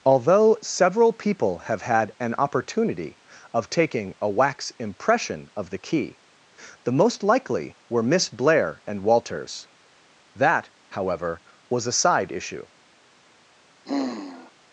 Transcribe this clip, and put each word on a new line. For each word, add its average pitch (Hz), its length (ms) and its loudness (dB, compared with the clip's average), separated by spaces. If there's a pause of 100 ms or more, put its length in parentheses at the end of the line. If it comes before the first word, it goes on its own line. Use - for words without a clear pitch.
"Although 170 600 6
several 214 500 2
people 110 460 -2
have 107 240 -6
had 113 360 0
an 117 140 -4
opportunity 131 840 -2 (340)
of 117 160 0
taking 117 500 -2
a 104 80 -2
wax 123 520 0
impression 104 760 -4
of 95 140 -8
the 98 80 -10
key, - 400 -4 (680)
the 123 80 -2
most 180 300 2
likely 196 560 0 (100)
were 117 160 0
Miss 160 240 2
Blair 117 600 2
and 104 160 -8
Walters 101 640 0 (680)
that, 131 380 0 (160)
however, 87 540 -4 (280)
was 120 160 -2
a 117 80 -4
side 135 380 2
issue." 87 340 -10 (2000)